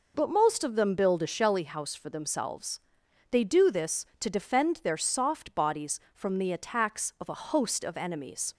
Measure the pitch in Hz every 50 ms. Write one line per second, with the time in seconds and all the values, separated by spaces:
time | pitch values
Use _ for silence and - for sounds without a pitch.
0 | _ _ _ - 302 233 320 415 453 453 427 - 330 262 220 226 214 202 190 185
1 | 196 185 180 165 165 151 - - 226 214 202 190 160 - - 156 147 - - -
2 | - 151 - 156 151 - - 156 - - - - - - - - _ _ _ _
3 | _ _ _ _ _ _ - 247 233 190 302 359 392 370 208 175 156 165 - -
4 | - _ _ _ - 220 175 202 - - - 254 294 330 330 - _ 175 160 156
5 | - - - 262 254 285 311 - - - _ 175 151 151 151 151 147 147 - -
6 | _ _ _ _ - 202 190 190 190 185 175 165 - - - 240 220 214 _ -
7 | - - _ _ 170 - 151 - - - - 311 240 196 - - - - 170 -
8 | 160 180 175 151 135 - - - - - -